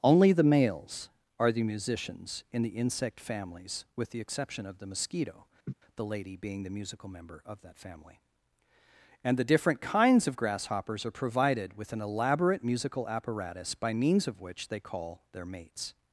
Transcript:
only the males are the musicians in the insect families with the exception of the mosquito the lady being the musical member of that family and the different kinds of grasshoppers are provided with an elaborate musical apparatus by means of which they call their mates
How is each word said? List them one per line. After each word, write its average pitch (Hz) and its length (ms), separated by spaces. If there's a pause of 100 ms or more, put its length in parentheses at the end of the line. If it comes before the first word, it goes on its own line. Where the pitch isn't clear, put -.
only 175 280
the 170 120
males 135 680 (300)
are 117 120
the 113 100
musicians 107 880
in 117 120
the 117 60
insect 120 500
families 92 680 (100)
with 117 160
the 117 100
exception 113 440
of 95 140
the 101 80
mosquito - 600 (500)
the 110 80
lady 98 320
being 98 260
the 92 80
musical 101 380
member 87 360
of 104 180
that 87 160
family 80 420 (1000)
and 123 140
the 123 80
different 151 380
kinds 240 440
of 131 120
grasshoppers 104 680
are 113 60
provided 117 680
with 104 140
an 110 100
elaborate 135 640
musical 120 460
apparatus 98 680
by 113 180
means 147 360
of 98 100
which 95 300
they 107 100
call 85 440 (100)
their 92 120
mates 90 480 (200)